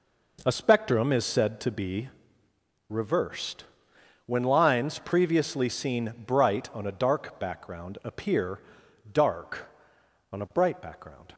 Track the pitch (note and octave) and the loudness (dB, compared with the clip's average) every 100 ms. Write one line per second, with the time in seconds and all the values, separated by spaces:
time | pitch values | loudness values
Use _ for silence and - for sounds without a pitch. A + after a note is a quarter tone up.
0 | _ _ _ - B2+ - - G#3+ - A#2 | _ _ _ -4 -2 0 4 4 6 2
1 | C3 B2+ - - G#2+ A2 B2 G#2 F#2+ F#2+ | 4 0 2 2 2 0 -6 -4 -4 -4
2 | C3 - _ _ _ _ _ _ _ G#2+ | -6 -16 _ _ _ _ _ _ _ -6
3 | A2 E3 F2 - - - - _ _ _ | 0 0 0 -6 -12 -12 -20 _ _ _
4 | _ _ - B2 B2+ C#3+ E3 B2 C#3+ - | _ _ -4 0 2 4 4 4 0 -8
5 | - F3 F3 E3 C#3+ C#3 B2 - C#3+ A#2+ | 0 2 4 2 0 -2 -2 -2 -4 -2
6 | A2+ A2+ A2 C3 B2 G#2 - A2+ G2+ F#2+ | -4 -8 0 4 4 2 -4 -8 -8 -2
7 | B2+ D3+ - - F#2 E2 - E2+ F2 G#2 | 0 0 -4 -8 -8 -8 -12 -12 -12 -12
8 | A2+ - - D3+ F#2 F#2+ - - _ _ | -12 -8 -2 0 0 -8 -16 -20 _ _
9 | G#2+ D3 C#3+ E2+ - - - - _ _ | -6 0 0 0 -10 -14 -14 -20 _ _
10 | _ _ _ G2+ G2+ - F3+ - E2 - | _ _ _ -10 -4 0 0 0 -14 -16
11 | E2 C2+ - | -20 -20 -20